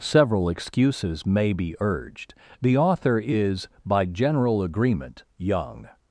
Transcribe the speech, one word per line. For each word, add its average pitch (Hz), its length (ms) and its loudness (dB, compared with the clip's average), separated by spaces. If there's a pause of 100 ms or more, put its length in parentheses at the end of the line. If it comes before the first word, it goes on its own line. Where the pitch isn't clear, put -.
Several 110 460 4
excuses 95 760 -2
may 104 260 2
be 85 260 -4
urged; 82 540 -6 (260)
the 127 160 2
author 143 440 2
is, 104 480 -2 (180)
by 98 200 2
general 117 580 0
agreement, 87 600 -2 (140)
young. 92 500 -4 (220)